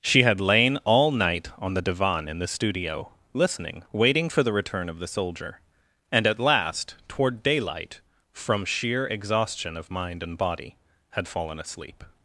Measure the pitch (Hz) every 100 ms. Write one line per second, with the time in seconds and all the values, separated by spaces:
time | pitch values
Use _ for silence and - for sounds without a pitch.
0 | - 131 123 95 98 107 123 139 - 117
1 | 151 131 90 85 - - 95 92 90 90
2 | 98 85 78 80 87 - 110 92 85 78
3 | - _ _ 127 180 - 82 - - 107
4 | 120 147 165 - 123 104 - 95 87 82
5 | 87 - 90 82 - - _ _ _ _
6 | _ 120 110 110 131 135 80 - - -
7 | - - 131 117 139 147 107 82 85 -
8 | _ _ _ - - 104 95 - 120 123
9 | 135 107 101 110 110 - 85 82 80 92
10 | 90 85 85 85 92 82 62 _ _ _
11 | _ - 90 - 82 78 - - 76 -
12 | - _